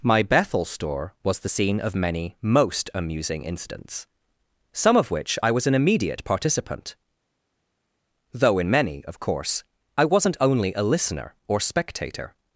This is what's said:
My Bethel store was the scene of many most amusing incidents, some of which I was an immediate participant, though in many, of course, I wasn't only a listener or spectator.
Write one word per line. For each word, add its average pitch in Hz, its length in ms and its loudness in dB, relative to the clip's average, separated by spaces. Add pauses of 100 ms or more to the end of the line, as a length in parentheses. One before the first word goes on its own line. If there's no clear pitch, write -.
My 110 200 4
Bethel 127 420 2
store 73 480 -6 (100)
was 95 160 0
the 98 100 -4
scene 101 340 0
of 107 120 -4
many 87 480 -2
most 110 540 2
amusing 80 480 -4
incidents, - 640 -10 (640)
some - 240 2
of 226 160 4
which 78 320 -4
I 117 80 2
was 120 160 0
an 135 80 4
immediate 135 480 2
participant, - 760 -4 (1400)
though 117 240 4
in 90 140 2
many, 98 320 0
of - 160 -14
course, - 460 -4 (320)
I 147 80 4
wasn't 190 340 2
only 127 360 2
a 104 100 0
listener 104 500 -2 (140)
or 104 100 2
spectator. - 760 -6 (200)